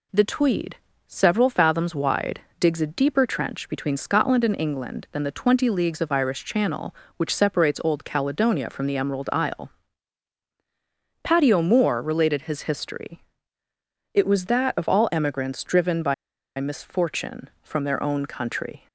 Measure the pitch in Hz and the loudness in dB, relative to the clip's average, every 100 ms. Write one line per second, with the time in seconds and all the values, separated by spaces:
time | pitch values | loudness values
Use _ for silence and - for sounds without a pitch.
0 | _ 196 208 - 285 214 - - _ _ | _ 2 2 2 0 0 -4 -14 _ _
1 | _ - 175 190 254 - 160 160 170 151 | _ 2 2 4 2 4 2 2 -2 -2
2 | 139 - - - _ _ 170 165 156 - | 0 0 -2 -8 _ _ 0 2 -4 2
3 | 277 277 254 - 143 - - 151 147 139 | 2 4 0 0 -4 -6 -10 -6 -4 -4
4 | - 202 - 254 226 - 156 139 123 - | 0 0 2 2 2 0 -2 -4 -6 -10
5 | - 147 143 - 247 254 247 190 170 160 | -8 -6 -4 0 2 2 2 0 -2 -2
6 | 156 139 131 135 - 214 202 143 - - | -2 0 0 -4 -6 -2 -2 -4 -8 -14
7 | - _ 165 - 202 - 156 - 160 147 | -20 _ -4 2 2 4 2 2 -2 -2
8 | - 147 143 147 233 170 113 - 139 139 | -4 -2 -2 0 0 0 -4 -4 -4 -2
9 | 139 135 139 156 160 - 147 _ _ _ | -2 -4 -4 -2 -2 -6 -12 _ _ _
10 | _ _ _ _ _ _ _ _ _ _ | _ _ _ _ _ _ _ _ _ _
11 | _ _ - 339 285 185 165 247 165 120 | _ _ 0 4 6 4 4 4 4 2
12 | 147 160 160 147 - 147 - 147 - - | 0 2 2 0 -4 -6 -4 -6 -6 -10
13 | - - _ _ _ _ _ _ _ _ | -12 -16 _ _ _ _ _ _ _ _
14 | _ 202 196 202 180 240 262 - 165 196 | _ 0 2 0 0 0 0 -2 0 2
15 | 226 165 147 139 131 135 - 180 175 170 | 2 0 -2 -2 -6 -6 0 0 2 -2
16 | 151 135 _ _ _ 135 139 147 - - | -2 -4 _ _ _ -6 -6 -6 -6 -2
17 | 170 - - - - _ _ 151 143 139 | -2 -2 -8 -10 -16 _ _ -2 -2 -2
18 | 147 143 143 - 120 - - - _ | -2 -2 -4 -6 -6 -4 -8 -10 _